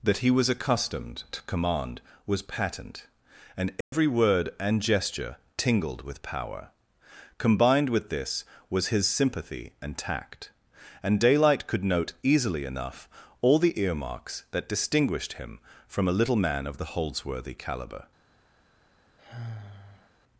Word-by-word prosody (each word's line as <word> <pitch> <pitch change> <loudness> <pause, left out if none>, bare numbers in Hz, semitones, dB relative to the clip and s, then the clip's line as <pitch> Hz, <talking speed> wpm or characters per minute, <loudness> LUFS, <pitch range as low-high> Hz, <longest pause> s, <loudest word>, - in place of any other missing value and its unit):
That 100 - +3
he 125 0 +4
was 130 0 +4
accustomed 120 - -1
to - - -7
command 80 -8 -2 0.2
was 100 -2 -1
patent, 100 - -6 0.5
and 95 0 -2
every 155 +3 +1
word 115 - +4
and 105 +2 +1
gesture 105 -2 0 0.2
tingled 115 -5 +1
with 70 +2 -12
power. - - -7 0.7
Combined 125 +5 +5
with 115 -3 0
this - - -3 0.3
was 95 0 +1
his 105 -5 +3
sympathy 135 +3 -1
and 75 0 -9
tact, - - -7 0.5
and 100 +1 +3
Daylight 145 +4 +6
could - - -2
note 90 -4 0
easily 120 - +3
enough 65 -1 -8 0.3
all 130 +5 +7
the 170 -4 +3
earmarks 85 -9 -4
that - - -4
distinguished 150 -2 +1
him - - -13 0.3
from 95 -2 -1
a 90 - +1
little 115 +3 +3
man 75 -9 0
of 70 -2 -8
the - - -8
Holdsworthy 70 -5 -4
caliber. 60 -1 -9
100 Hz, 130 wpm, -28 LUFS, 80-125 Hz, 0.7 s, all